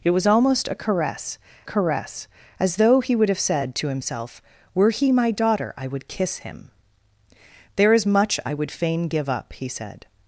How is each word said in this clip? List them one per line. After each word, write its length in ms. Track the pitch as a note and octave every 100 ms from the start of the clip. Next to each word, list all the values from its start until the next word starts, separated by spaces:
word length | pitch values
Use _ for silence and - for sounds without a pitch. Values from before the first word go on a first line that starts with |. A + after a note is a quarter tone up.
It 80 | E3+
was 160 | F3+ F#3+
almost 400 | A3 C4 C4 -
a 80 |
caress 640 | - - F#3 D3 - - - _ -
caress, 640 | - A3 F3 C#3 - - - - - _
as 180 | F#3+ F3
though 240 | A3 C4
he 140 | A#3+
would 140 | A#3 G#3
have 100 | F#3+
said 360 | - D#3 B2+ -
to 100 | D3
himself, 560 | C3+ - B2 A#2 - _ _ _
"Were 160 | F3+ G#3
he 220 | A3 C#4
my 180 | B3+ A#3
daughter, 440 | G#3+ A3+ G#3 A#2+ -
I 100 | C3
would 220 | C3+ -
kiss 300 | - F#3 -
him." 320 | - - - _ _ _ _ _ _ _ - - _ -
"There 180 | G#3
is 100 | A3+ G3
much 340 | G3+ G#3+ -
I 100 | -
would 160 | C#3+ D3
fain 360 | - E3 E3 E3+
give 200 | D#3 C#3
up," 240 | B2 -
he 160 | - C3
said. 380 | - G#2 F#2+ - _